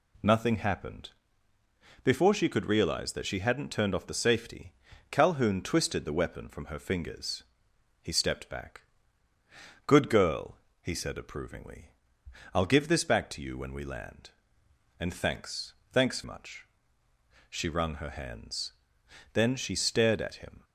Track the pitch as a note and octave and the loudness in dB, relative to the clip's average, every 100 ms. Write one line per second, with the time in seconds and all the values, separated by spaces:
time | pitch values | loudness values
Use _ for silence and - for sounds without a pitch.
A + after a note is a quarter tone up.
0 | _ _ G#2 A2 A#2+ G#2+ G#2 F2+ A#1+ G#1 | _ _ 4 4 4 0 0 -2 -8 -14
1 | - _ _ _ _ _ _ _ _ - | -18 _ _ _ _ _ _ _ _ -2
2 | C3+ C3 F3+ G#3 E3 A#2 F2+ G#2+ F2 B1+ | 0 4 4 4 0 0 2 2 2 0
3 | - - - G2 G#2+ C3 - - G#2 F2+ | -6 -8 -6 -2 0 -2 -4 -2 0 0
4 | - - A#2 A2+ - - - _ _ - | -4 0 2 2 -2 -16 -18 _ _ -20
5 | _ - E3 D3 A2+ F#2+ - D#3+ - E2+ | _ 4 4 4 2 0 0 0 2 -4
6 | C#2 D2+ E2 - A#1 - D2 D2 - F#2 | -2 0 0 -2 -14 -12 -10 -10 -4 -4
7 | D2 - - - _ _ _ _ _ _ | -4 -8 -8 -10 _ _ _ _ _ _
8 | - - F2 D2 - C2 - - _ _ | -4 -2 0 -2 -6 -12 -12 -20 _ _
9 | _ _ _ _ _ - - - - C#3+ | _ _ _ _ _ -20 -20 -14 6 6
10 | A#2+ G#2+ F2 B1 G1+ - _ _ - E2 | 8 4 4 0 -8 -18 _ _ -6 -4
11 | D2 C2 A#1+ D2+ B1 - - - - _ | -6 -8 -10 -10 -10 -12 -16 -18 -20 _
12 | _ _ - - - F#2 F#2 C#3 D3+ E3+ | _ _ -20 -20 -2 0 6 4 6 0
13 | - A2 - - C2+ B1+ C2 C#2 C#2 B1 | 4 2 0 -10 -8 -8 -8 -8 -8 -8
14 | G1+ - - _ _ _ _ _ _ _ | -10 -16 -20 _ _ _ _ _ _ _
15 | F2 - F2 B1 - - - _ _ B2+ | -6 -2 -4 -4 -10 -12 -12 _ _ 2
16 | B2+ - - - - - _ _ _ _ | 2 -2 -12 -16 -16 -18 _ _ _ _
17 | _ _ _ _ _ - F2 D#2+ E2 D2 | _ _ _ _ _ -6 -2 0 -2 -4
18 | D2 D2 C2 A1+ - - - _ _ _ | -10 -8 -10 -12 -10 -8 -10 _ _ _
19 | _ - - - A#2 C3 - F#2 - - | _ -20 -4 2 2 0 -4 -2 0 4
20 | A2+ G#2 - - - - _ | 4 2 -4 -8 -18 -20 _